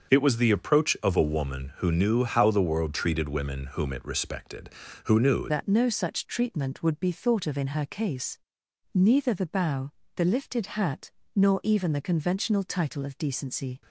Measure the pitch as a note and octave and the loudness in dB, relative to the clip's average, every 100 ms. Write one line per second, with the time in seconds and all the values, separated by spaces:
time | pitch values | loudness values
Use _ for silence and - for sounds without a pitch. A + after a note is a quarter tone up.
0 | _ C#3 C#3 A#2 A#2+ G2+ - D3+ D#3 - | _ 4 4 2 2 2 2 2 2 -2
1 | G2+ F2 D2+ D#2 C#2 C2+ C2+ - F2+ E2+ | 0 2 2 0 -2 -4 -8 -2 0 2
2 | G2 A#2+ A#2+ A#2 A2 G2+ F2 D#2 D#2+ D2+ | 2 2 0 4 4 4 2 0 -2 -2
3 | A2 G2 D2 C#2+ C#2 C2+ C2+ - D2 B1+ | -2 -2 -2 -4 -4 -6 -8 -4 -4 -6
4 | - C#2+ - - _ - - - - - | -6 -6 -6 -10 _ -16 -14 -20 -20 -12
5 | - A2 C3+ E2 - D3+ - G#3 B3 - | 2 4 4 2 0 -4 0 2 2 -2
6 | F3 - - - A#3+ - C3+ - E3 D3+ | -4 -6 -8 -4 -2 -2 -4 -2 -2 0
7 | F3+ E3+ A#3+ A3+ D#3 C#3 C#3 D3 C#3+ - | -4 -2 0 0 0 -2 -2 -2 -4 -4
8 | A3 C3 - - _ _ _ _ _ F3+ | -4 -4 -8 -12 _ _ _ _ _ 2
9 | F#3+ C4+ B3+ G3 F3+ F#3+ E3+ C#3 C3+ _ | 4 4 2 -2 -2 0 0 -2 -4 _
10 | - - F3 B3 - B3 G3 G#3+ F3+ - | -14 -2 0 0 -2 -6 -4 -2 -2 -2
11 | - _ _ G3+ G3 F#3+ G#3+ G#3+ F3 D3 | -10 _ _ 2 4 2 0 0 2 -2
12 | - E3+ E3 F#3+ - G3+ F#3+ F#3+ D#3 C#3+ | 0 0 0 -2 0 -2 -2 -2 -2 -4
13 | C#3 - D3+ - C3+ - C3 B2+ _ | -8 -4 -4 -4 -6 -6 -6 -8 _